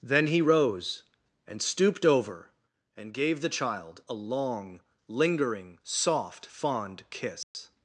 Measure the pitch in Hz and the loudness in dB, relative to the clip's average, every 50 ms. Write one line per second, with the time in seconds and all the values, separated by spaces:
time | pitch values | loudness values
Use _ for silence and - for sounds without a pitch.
0 | - 117 139 147 156 151 160 170 160 151 160 160 143 123 101 90 87 - - - | 0 2 4 4 4 4 4 4 6 6 6 6 6 4 2 -2 -6 -8 -10 -10
1 | _ _ _ _ _ _ _ _ _ - 107 110 - - - - 185 208 185 - | _ _ _ _ _ _ _ _ _ -14 -8 -6 -6 -4 2 4 4 4 4 4
2 | - 160 143 131 107 104 92 85 - _ _ _ _ _ _ _ _ _ _ - | 4 6 6 6 2 -2 -10 -14 -16 _ _ _ _ _ _ _ _ _ _ -16
3 | 104 110 107 127 143 160 165 143 147 160 - - 139 120 107 95 82 80 87 - | -14 -12 -4 -2 0 0 0 -2 -2 -4 -2 -2 -2 -2 -4 -6 -8 -14 -18 -20
4 | _ - 123 107 104 107 127 135 139 127 120 104 98 95 92 87 _ _ _ _ | _ -10 -8 -8 -6 -4 -4 -2 -2 -2 -4 -6 -8 -12 -16 -18 _ _ _ _
5 | _ - - - 160 170 175 151 143 123 110 98 92 90 85 _ _ - - - | _ -10 0 2 2 2 2 0 0 -2 -2 -6 -10 -16 -20 _ _ -8 -4 0
6 | - 180 160 139 104 87 - - - - - - - 147 131 113 104 98 95 90 | 0 2 0 0 -2 -6 -12 -16 -20 -20 -10 -4 -2 -2 -2 -2 -4 -6 -10 -14
7 | - _ - - - 113 85 - - _ _ - - _ _ _ | -16 _ -12 -8 -8 -8 -8 -10 -14 _ _ -18 -18 _ _ _